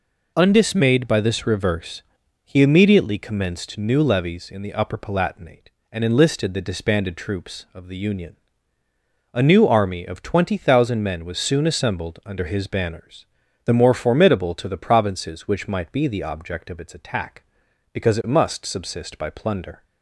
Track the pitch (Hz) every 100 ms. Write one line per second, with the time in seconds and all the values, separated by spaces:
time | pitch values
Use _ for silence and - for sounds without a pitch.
0 | _ _ _ 160 185 208 - 196 135 127
1 | 123 107 107 - - 104 101 82 - -
2 | _ _ _ _ _ 139 139 156 202 208
3 | 98 104 - 104 92 87 - - 107 135
4 | 151 95 87 87 - 98 101 107 107 110
5 | - 98 90 - 80 - _ _ _ 113
6 | 113 117 160 - 104 92 92 92 - 104
7 | 95 85 - 95 - - - 92 90 92
8 | 104 95 80 _ _ _ _ _ _ _
9 | _ _ _ 120 139 196 220 113 95 90
10 | 87 92 - 170 175 202 - 127 120 117
11 | 101 87 85 90 - 143 160 - 123 90
12 | 82 - 107 95 85 101 92 98 87 80
13 | _ - _ _ _ _ - 120 123 120
14 | 123 127 190 117 90 85 98 92 - 117
15 | 104 95 - 82 - 98 - 95 82 131
16 | 151 101 80 80 - 85 - 87 - -
17 | - 117 - - _ _ _ _ _ -
18 | 117 110 107 156 101 - - 98 90 87
19 | - - 78 - 110 101 85 - _ _